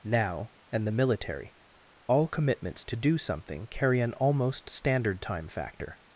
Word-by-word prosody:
Now 110 -2 0 0.2
and 110 -1 0
the - - 0
military 120 -1 0 0.5
all 145 +6 +5
commitments 145 -6 -1
to 120 - -5
do 150 +7 +3
something 80 - -5
carry 125 0 +2
an 120 0 0
almost 130 -1 +2
standard 120 -9 +1
time 80 -1 -5
factor. - - -9
120 Hz, 145 wpm, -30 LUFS, 105-130 Hz, 0.5 s, all